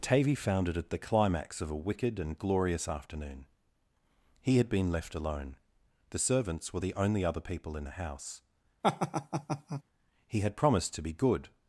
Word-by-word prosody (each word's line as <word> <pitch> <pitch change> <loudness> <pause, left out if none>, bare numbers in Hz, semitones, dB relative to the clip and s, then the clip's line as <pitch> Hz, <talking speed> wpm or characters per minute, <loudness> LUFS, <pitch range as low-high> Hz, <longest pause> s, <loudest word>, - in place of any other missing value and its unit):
Tavy 140 +2 +5
found 95 -6 +1
it 85 0 -1
at 85 - -4
the - - -2
climax 100 -8 +2
of - - -4
a 75 - -4
wicked 105 +7 -2
and 80 -3 -4
glorious 95 -3 +1
afternoon. 75 -2 -8 1.0
He 130 0 +5
had 120 -1 +6
been 95 -5 +2
left 85 0 -3
alone. 75 -4 -5 0.5
The - - -5
servants 115 -12 +2
were - - -2
the 95 +1 -2
only 100 -1 +2
other 85 -1 0
people 80 -4 -7
in 75 -1 -7
the 70 - -9
house. 85 -5 -8 1.8
He 110 - -1
had 105 0 -1
promised 90 - +4
to 80 - -6
be 80 +1 -5
good. 80 - +2
85 Hz, 170 wpm, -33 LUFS, 80-105 Hz, 1.8 s, had